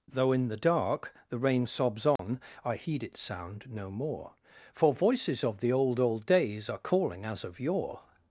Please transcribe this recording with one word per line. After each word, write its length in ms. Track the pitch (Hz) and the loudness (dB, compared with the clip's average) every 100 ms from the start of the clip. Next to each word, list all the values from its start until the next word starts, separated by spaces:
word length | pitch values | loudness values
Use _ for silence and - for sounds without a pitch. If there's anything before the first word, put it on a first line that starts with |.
| - | -4
Though 240 | 131 131 | 0 2
in 160 | 131 127 | 2 0
the 100 | 110 | 2
dark 560 | 165 170 95 139 - - _ | 2 2 2 -2 -6 -16 _
the 80 | 120 | 0
rain 300 | 135 127 120 | 2 2 0
sobs 400 | - 127 110 151 | 0 0 2 2
on, 340 | 139 95 127 - - | 2 0 -6 -6 -8
I 100 | 123 | -6
heed 280 | 113 - 147 | -4 -4 -4
its 160 | 117 - | -6 -10
sound 500 | - 90 87 104 131 | -8 -8 -8 -10 -10
no 220 | 110 95 | -8 -6
more; 420 | 101 151 92 - _ _ - - | -6 -4 -6 -10 _ _ -20 -20
For 220 | - 156 | 4 4
voices 480 | 135 202 254 - 127 | 6 2 2 -2 0
of 160 | 120 101 | -2 0
the 120 | 120 | 2
old, 280 | 127 135 120 | 2 2 4
old 260 | 123 113 | 2 2
days 460 | 107 180 123 107 104 | 2 4 4 -4 -6
Are 80 | 104 | -8
calling 440 | - 185 160 90 | 0 2 2 -4
as 200 | 110 101 | -6 -6
of 160 | 95 87 | -8 -4
yore. 420 | 131 185 71 - - _ _ | -2 -2 -4 -8 -16 _ _